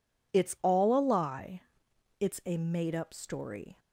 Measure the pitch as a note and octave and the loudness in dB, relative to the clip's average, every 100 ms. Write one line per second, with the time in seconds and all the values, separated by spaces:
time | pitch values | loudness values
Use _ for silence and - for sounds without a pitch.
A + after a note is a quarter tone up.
0 | _ _ _ F#3+ F3+ - F#3 F#3 G#3 C4 | _ _ _ 0 2 0 2 4 4 4
1 | C#4 G3+ D3 C3+ - F#3 _ _ _ _ | 4 2 0 -6 -12 -14 _ _ _ _
2 | _ _ G3 - - E3+ E3 E3+ E3 E3 | _ _ -2 -2 -4 -2 -2 -2 -2 -2
3 | D#3+ - - C#3+ C#3 G#2 - - _ | -6 -12 -10 -8 -8 -10 -12 -20 _